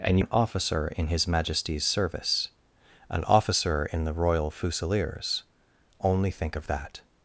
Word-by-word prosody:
And 95 Hz, 0 st, +4 dB
an 95 Hz, -, +4 dB
officer 95 Hz, -9 st, +1 dB
in 85 Hz, -3 st, -1 dB
his 85 Hz, +1 st, +1 dB
Majesty's 80 Hz, -2 st, 0 dB
service, -, -, +1 dB, 0.6 s
an -, -, -3 dB
officer 85 Hz, -8 st, +4 dB
in 80 Hz, -2 st, -2 dB
the 80 Hz, -, -3 dB
Royal 85 Hz, -2 st, +1 dB
Fusiliers, 85 Hz, 0 st, -2 dB, 0.6 s
only 95 Hz, 0 st, +2 dB
think 80 Hz, -3 st, -6 dB
of 75 Hz, -, -8 dB
that! -, -, -6 dB
85 Hz, 140 wpm, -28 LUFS, 80-95 Hz, 0.6 s, And